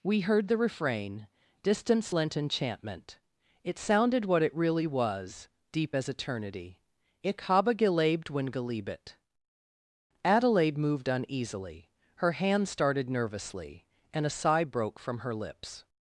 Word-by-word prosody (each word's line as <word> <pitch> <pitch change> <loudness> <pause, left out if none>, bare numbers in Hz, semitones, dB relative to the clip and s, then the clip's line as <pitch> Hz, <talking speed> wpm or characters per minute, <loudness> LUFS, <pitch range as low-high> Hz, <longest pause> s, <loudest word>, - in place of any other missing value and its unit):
We 205 +3 +2
heard 210 +1 +3
the 230 - +3
refrain 110 - -2 0.3
distance 210 0 +2
lent 160 -2 0
enchantment; 145 -1 -4 0.5
it 175 -1 -4
sounded 230 +3 +3
what 175 -4 +4
it 155 - +1
really 165 0 +1
was, 110 - -3 0.2
deep 155 -3 -1
as 135 +1 -1
eternity: 100 - -7 0.4
"Ich 195 +3 -2
habe 200 +6 +5
gelebt 165 -6 +2
when 135 -3 -3
geliebet." 120 -5 -7 1.1
Adelaide 190 -6 +5
moved 150 -3 -1
uneasily; 115 - -5 0.3
her 175 -1 +2
hand 195 +3 +1
started 140 -5 +1
nervously, 110 - -6 0.3
and 155 -1 -1
a - - +1
sigh 160 +3 +2
broke 120 -6 -4
from 125 -2 -6
her 120 0 -5
lips. 105 -4 -10
150 Hz, 130 wpm, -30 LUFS, 120-185 Hz, 1.1 s, habe